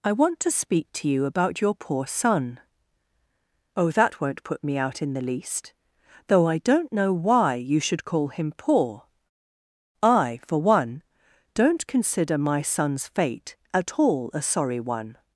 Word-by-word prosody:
I 205 Hz, -, +1 dB
want 315 Hz, +9 st, +2 dB
to 350 Hz, -, +1 dB
speak 180 Hz, -, 0 dB
to -, -, -4 dB
you 140 Hz, -1 st, +1 dB
about 180 Hz, +8 st, -1 dB
your 205 Hz, 0 st, +2 dB
poor 135 Hz, -7 st, -5 dB
son." 135 Hz, -, 0 dB, 1.2 s
"Oh, 170 Hz, -2 st, +2 dB
that 220 Hz, +7 st, +3 dB
won't 140 Hz, -2 st, -4 dB
put -, -, -7 dB
me 145 Hz, -1 st, -2 dB
out 130 Hz, -1 st, -3 dB
in 145 Hz, -3 st, -4 dB
the 135 Hz, -, -5 dB
least; 125 Hz, 0 st, -5 dB, 0.5 s
though 180 Hz, -4 st, +5 dB
I 160 Hz, 0 st, +1 dB
don't 280 Hz, -, +2 dB
know 195 Hz, -3 st, +1 dB
why 205 Hz, -, +3 dB
you 135 Hz, +6 st, 0 dB
should 155 Hz, +2 st, -1 dB
call 150 Hz, -4 st, -2 dB
him 155 Hz, +2 st, -5 dB
poor. 305 Hz, -, +1 dB, 1.0 s
I, 210 Hz, -, +4 dB
for 160 Hz, -, 0 dB
one, 150 Hz, -, +2 dB, 0.5 s
don't 295 Hz, +8 st, +3 dB
consider 175 Hz, -, 0 dB
my 145 Hz, 0 st, 0 dB
son's 145 Hz, -3 st, -1 dB
fate 165 Hz, -, -3 dB, 0.2 s
at 185 Hz, -, -1 dB
all 140 Hz, -, +2 dB
a 155 Hz, -, -4 dB
sorry 130 Hz, -5 st, 0 dB
one." 115 Hz, -1 st, -7 dB
160 Hz, 165 wpm, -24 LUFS, 135-210 Hz, 1.2 s, though